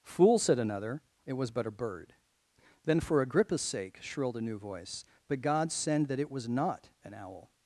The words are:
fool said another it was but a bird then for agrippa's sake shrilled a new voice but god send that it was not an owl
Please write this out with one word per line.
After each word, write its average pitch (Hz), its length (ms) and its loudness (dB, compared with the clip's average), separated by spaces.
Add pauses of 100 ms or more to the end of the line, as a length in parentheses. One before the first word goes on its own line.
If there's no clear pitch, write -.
fool 214 360 6
said 135 200 4
another 107 440 -4 (220)
it 135 80 -6
was 127 180 -4
but 117 160 -4
a 110 40 -6
bird 101 440 -8 (680)
then 160 160 4
for 151 220 2
agrippa's 147 400 2
sake 95 400 -6
shrilled 123 360 -4
a 113 40 -4
new 113 160 -4
voice 98 460 -12 (240)
but 135 140 -2
god 156 300 2
send 151 360 2
that 135 120 -2
it 147 120 -2
was 123 180 -6
not 131 420 -2 (120)
an 101 100 -14
owl 95 380 -16 (140)